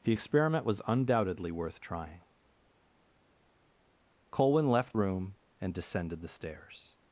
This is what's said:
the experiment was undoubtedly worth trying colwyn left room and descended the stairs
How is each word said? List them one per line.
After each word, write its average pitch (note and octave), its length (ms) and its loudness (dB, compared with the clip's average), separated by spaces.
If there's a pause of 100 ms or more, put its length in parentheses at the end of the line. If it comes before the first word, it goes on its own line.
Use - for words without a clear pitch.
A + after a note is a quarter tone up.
the A2+ 100 4
experiment D3+ 520 2
was G#2 240 0
undoubtedly A2 640 2
worth E2 280 -6
trying E2+ 420 -10 (2000)
colwyn C#3+ 400 4
left A#2+ 260 2
room F#2+ 440 0 (240)
and F#2 120 -2
descended E2+ 480 -4
the E2+ 80 -12
stairs - 680 -14 (140)